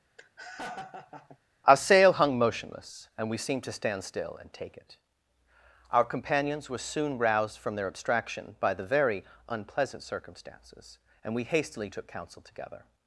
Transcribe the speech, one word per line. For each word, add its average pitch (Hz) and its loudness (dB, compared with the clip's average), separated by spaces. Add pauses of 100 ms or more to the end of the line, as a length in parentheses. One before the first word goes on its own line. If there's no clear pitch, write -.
(1700)
Our 135 10
sail 190 8
hung 143 4
motionless, - -2
and 110 -4
we 110 -4
seemed 131 -4
to - -8
stand 104 -4
still - -8
and - -18
take - -12
it. - -20 (920)
Our 120 6
companions 143 -2
were 123 -4
soon 147 -2
roused 107 2
from 107 -6
their 101 -2
abstraction - -4
by 98 0
the 95 -8
very 113 0 (260)
unpleasant 117 -4
circumstances, - -14 (240)
and 110 -6
we 120 -2
hastily 120 -2
took - -12
counsel - -14
together. - -16 (220)